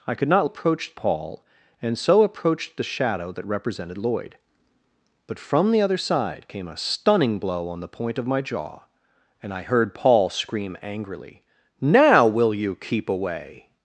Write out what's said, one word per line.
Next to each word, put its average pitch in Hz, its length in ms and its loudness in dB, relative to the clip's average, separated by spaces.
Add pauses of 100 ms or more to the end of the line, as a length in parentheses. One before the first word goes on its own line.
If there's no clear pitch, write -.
I 123 80 -2
could 139 120 0
not 170 200 4
approached - 540 -2
Paul, 80 480 -4 (380)
and 117 180 -2
so 202 240 6
approached 170 540 -2
the 120 60 -6
shadow 98 480 -4
that 95 140 -10
represented 98 540 -6
Lloyd. 110 400 -4 (880)
But 110 120 -10
from 180 320 2
the 220 100 4
other 190 160 0
side 113 500 -4
came 95 200 -10
a 78 100 -12
stunning 139 640 2
blow 87 300 -4
on 87 120 -10
the 87 60 -10
point 117 320 -6
of 120 80 -6
my 131 140 -2
jaw, 76 420 -8 (580)
and 101 120 -8
I 92 100 -8
heard 113 320 2
Paul 110 340 6
scream 98 540 -6
angrily, 98 600 -12 (360)
"Now 185 480 6
will 110 260 4
you 101 220 -2
keep - 340 -4
away?" 85 640 -6 (140)